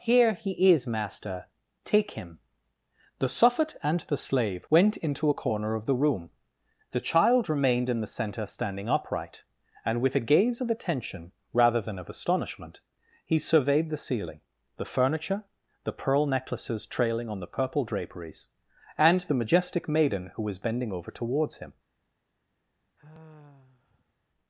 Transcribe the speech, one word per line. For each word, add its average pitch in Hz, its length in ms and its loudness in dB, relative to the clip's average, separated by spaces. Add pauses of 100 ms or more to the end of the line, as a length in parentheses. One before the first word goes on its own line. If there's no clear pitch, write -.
"Here 233 320 4
he 190 380 2
is, 151 160 4
Master! 107 600 -4 (360)
Take 208 280 2
him!" 87 280 -10 (800)
The 131 100 0
Suffet - 540 4
and 160 160 2
the - 180 -2
slave 107 540 0
went 196 260 4
into 151 320 0
a 147 60 2
corner 107 420 -2
of 110 120 -4
the 135 80 2
room. 120 340 0 (600)
The 123 100 0
child 220 480 2
remained 127 400 0
in 117 100 0
the 107 80 -2
centre 107 380 -2
standing 101 420 -4
upright, 101 560 -4 (400)
and 117 160 0
with 127 160 0
a 135 60 2
gaze 202 400 2
of 233 80 -4
attention 123 640 -6 (180)
rather 117 300 4
than 101 180 -6
of 90 80 -10
astonishment - 720 -4 (460)
he 156 120 2
surveyed 151 520 2
the 151 80 -4
ceiling, 92 420 -4 (380)
the 98 80 -4
furniture, 156 580 -2 (400)
the 110 80 -2
pearl 143 340 0
necklaces 123 600 -4
trailing 117 420 -2
on 101 140 -4
the - 120 -10
purple 131 300 -2
draperies, 90 680 -6 (460)
and 170 240 4
the 135 180 0
majestic 165 500 0
maiden 107 460 0
who 110 80 -4
was 101 140 -4
bending 113 360 -2
over - 180 -6
towards 135 460 -2
him. - 160 -12 (2750)